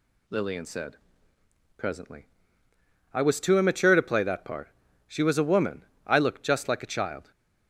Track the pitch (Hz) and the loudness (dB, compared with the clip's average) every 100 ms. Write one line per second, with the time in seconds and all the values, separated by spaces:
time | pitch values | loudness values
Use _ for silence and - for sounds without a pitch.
0 | _ _ _ 110 98 90 80 90 76 - | _ _ _ -6 -6 -8 -10 -10 -10 -14
1 | _ _ _ _ _ _ _ _ 101 82 | _ _ _ _ _ _ _ _ -8 -8
2 | - 76 _ _ _ _ _ _ _ _ | -14 -20 _ _ _ _ _ _ _ _
3 | _ 127 143 143 - 190 190 175 185 175 | _ 0 0 0 2 4 2 2 4 4
4 | - 113 98 92 - 78 73 _ _ _ | 4 0 0 -4 -8 -12 -12 _ _ _
5 | _ - 156 147 151 196 113 69 _ _ | _ -2 0 2 2 2 2 -4 _ _
6 | - 135 143 - - 139 - 120 - - | 0 2 2 -2 -2 -2 -2 -4 -4 -6
7 | 95 69 - _ _ _ | -6 -8 -18 _ _ _